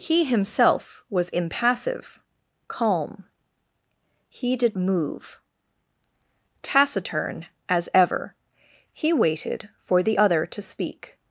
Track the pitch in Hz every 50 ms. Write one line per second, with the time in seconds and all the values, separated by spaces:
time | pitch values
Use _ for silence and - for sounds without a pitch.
0 | - - 320 339 330 262 247 208 196 - - - 240 175 - - - - - -
1 | _ _ 214 180 175 - - 175 170 165 - - 240 240 247 220 - 147 - -
2 | - - - - _ _ _ _ _ _ _ _ _ _ - - 233 220 190 165
3 | 147 - - - 180 _ _ _ _ _ _ _ _ _ _ _ _ _ _ _
4 | _ _ _ _ _ _ - - - 240 254 247 247 226 202 190 180 185 190 175
5 | 151 143 - - - - - _ _ _ _ _ _ _ _ _ _ _ _ _
6 | _ _ _ _ _ _ _ _ _ _ _ _ - - - - 285 277 - 190
7 | 180 - - 156 160 - - 160 165 - _ _ _ - 190 175 175 - - 185
8 | 180 - - - - 202 _ _ _ _ _ _ _ _ _ _ _ _ _ -
9 | - 311 339 269 196 160 156 160 - - - - - - _ _ _ - 185 180
10 | 180 214 220 - 214 190 175 156 160 - - - 196 - - - 190 156 - _
11 | - - _ _ _ _